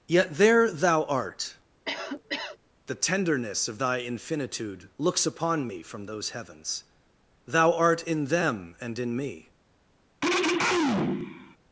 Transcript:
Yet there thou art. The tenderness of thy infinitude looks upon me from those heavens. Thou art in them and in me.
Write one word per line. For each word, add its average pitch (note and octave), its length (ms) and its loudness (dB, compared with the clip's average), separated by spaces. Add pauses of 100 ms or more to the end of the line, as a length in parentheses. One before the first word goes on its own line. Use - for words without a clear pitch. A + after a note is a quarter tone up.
Yet E3+ 300 4
there A3+ 340 6
thou D#3+ 340 2
art. B2 520 -4 (1300)
The C3 80 -4
tenderness D3+ 720 0
of G#2+ 120 -8
thy B2+ 200 0
infinitude A#2+ 1000 -6
looks E3+ 260 0
upon D#3+ 420 0
me F#2+ 160 -8
from G2+ 240 -14
those G#2+ 260 -8
heavens. F2 520 -10 (600)
Thou E3 260 4
art E3 320 4
in D#3 240 -2
them B2 540 0
and A#2 180 -8
in A#2+ 160 -2
me. B2 380 -8 (2250)